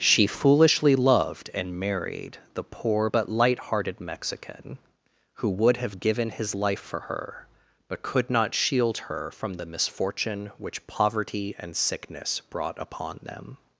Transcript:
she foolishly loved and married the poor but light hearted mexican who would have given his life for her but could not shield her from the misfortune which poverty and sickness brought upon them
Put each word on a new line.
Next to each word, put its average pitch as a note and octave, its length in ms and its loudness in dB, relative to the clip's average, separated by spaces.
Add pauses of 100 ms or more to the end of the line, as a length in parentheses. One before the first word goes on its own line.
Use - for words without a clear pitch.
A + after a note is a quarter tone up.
she - 220 6
foolishly C#3+ 680 6
loved A#2 580 2
and F#2 260 -4
married F#2 600 -4 (160)
the F#2 80 -4
poor G#2+ 440 0
but A2 240 0
light A#2 300 2
hearted G2 420 -2
mexican - 760 -10 (560)
who A2 160 0
would A2 280 4
have G#2 200 -6
given A2 320 0
his G#2 260 -4
life G2+ 280 0
for - 180 -8
her - 480 -8 (400)
but F#2 140 -6
could B2 280 0
not A2+ 240 2
shield A#2+ 440 0 (100)
her D#2 220 -6
from G2 240 -6
the F2 120 -8
misfortune G2+ 920 -4
which - 280 -10
poverty G#2 720 0
and E2+ 160 -10
sickness - 680 -4
brought E2 360 -6
upon E2 440 -8
them - 340 -12 (240)